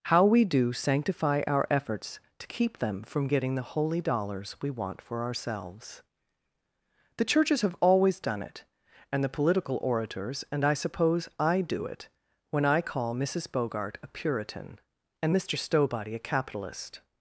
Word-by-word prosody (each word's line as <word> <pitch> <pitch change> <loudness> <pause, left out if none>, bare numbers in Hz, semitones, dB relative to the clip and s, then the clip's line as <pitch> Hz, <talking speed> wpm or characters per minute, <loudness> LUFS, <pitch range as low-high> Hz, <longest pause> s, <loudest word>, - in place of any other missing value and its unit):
How 175 +3 +7
we 230 +3 +7
do 130 - +2
sanctify 145 +2 +1
our 140 -1 +2
efforts 140 -7 -2 0.2
to - - -11
keep 235 -1 -2
them 105 -1 -3
from 140 +4 -2
getting 130 -2 +1
the 130 -2 -6
holy 155 +2 0
dollars 100 - -3
we 140 - -2
want 105 -7 -6
for 115 -1 -6
ourselves! 115 -4 -6 1.2
The 230 - +2
churches 300 +2 +4
have 200 -4 +1
always 190 0 +6
done 105 -2 -3
it, - - -12 0.5
and 140 0 0
the 135 0 -3
political 155 -3 +2
orators 115 0 -3
and 145 0 0
I 145 - +5
suppose 165 +2 0
I 170 +5 +3
do 185 - -3
it - - -11 0.4
when 145 -2 +1
I 145 +3 +5
call 120 -8 -3
Missus 140 +7 -3
Bogart 105 -7 -4
a - - -14
'Puritan' - - -5 0.4
and 160 +4 +3
Mister 190 -1 +1
Stowbody 120 -9 +1
a 115 - -5
'capitalist.' 110 - -5
140 Hz, 160 wpm, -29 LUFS, 120-170 Hz, 1.2 s, How